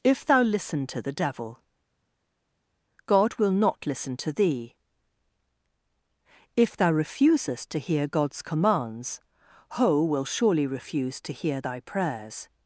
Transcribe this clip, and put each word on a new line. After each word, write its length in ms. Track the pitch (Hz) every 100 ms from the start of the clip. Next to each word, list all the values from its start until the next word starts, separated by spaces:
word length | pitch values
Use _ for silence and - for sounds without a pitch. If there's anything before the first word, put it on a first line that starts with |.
If 220 | 254 277
thou 160 | - 269
listen 460 | 240 208 - 151 135
to 140 | 127
the 100 | 120
devil, 480 | 139 151 127 113 113 _ _ _ _ _ _ _ _ _ _ _ _ _ _ -
God 280 | 196 220
will 180 | - 202
not 340 | 190 214 - -
listen 300 | 131 139 123
to 160 | 156
thee. 440 | 143 190 131 117 _ _ _ _ _ _ _ _ _ _ _ _ _ _ _ _ _ _ -
If 220 | 233 -
thou 140 | 175
refusest 760 | 156 156 - 294 320 - 123 -
to 80 | 156
hear 280 | - 151 143
God's 340 | 160 147 -
commands, 760 | - 156 202 180 117 113 127 - _ _ _ - _ -
ho 260 | 233 147
will 220 | 160 143 139
surely 400 | - 233 165 139
refuse 520 | 131 - 156 131 -
to 100 | -
hear 300 | 139 165 135
thy 180 | 131 127
prayers. 720 | - 196 170 117 107 - - _